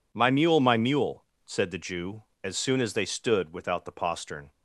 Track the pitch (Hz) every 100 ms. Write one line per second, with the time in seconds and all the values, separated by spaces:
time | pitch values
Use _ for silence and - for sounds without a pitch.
0 | _ 104 120 135 165 160 127 113 120 143
1 | 92 67 _ _ - - 95 90 - 90
2 | 90 107 _ _ 98 90 - 131 117 107
3 | 95 - - 104 78 87 - 87 - -
4 | 87 82 - 78 71 _